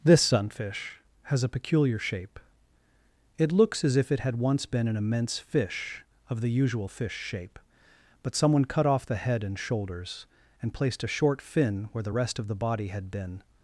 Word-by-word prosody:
This 165 -1 +10
Sunfish 105 -3 0 0.3
has 140 -4 +1
a 130 - +1
peculiar 130 -2 +2
shape. 95 -1 -5 1.0
It 160 0 +3
looks 220 +1 +5
as 140 -4 +3
if 135 0 +3
it 140 - +2
had 130 -2 -1
once 135 +3 +1
been 120 -2 0
an 110 -1 -1
immense 115 +2 -1
fish - - -3 0.2
of 115 -3 -4
the 120 - 0
usual 120 -4 +1
fish - - -6
shape, 90 +3 -8 0.6
but - - -5
someone 150 -2 +5
cut 150 +3 +2
off 135 -2 +3
the 125 - -2
head 115 +2 -1
and 100 -1 -6
shoulders, 95 -6 -5 0.3
and 115 - -5
placed 130 -7 -2
a 115 - -2
short 145 -3 +3
fin 110 -9 0
where 115 0 -5
the 105 0 -5
rest 125 +1 -1
of 110 - -6
the 110 - -3
body 115 -1 -2
had 95 -1 -8
been. 95 -1 -8
120 Hz, 190 wpm, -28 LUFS, 105-135 Hz, 1.0 s, This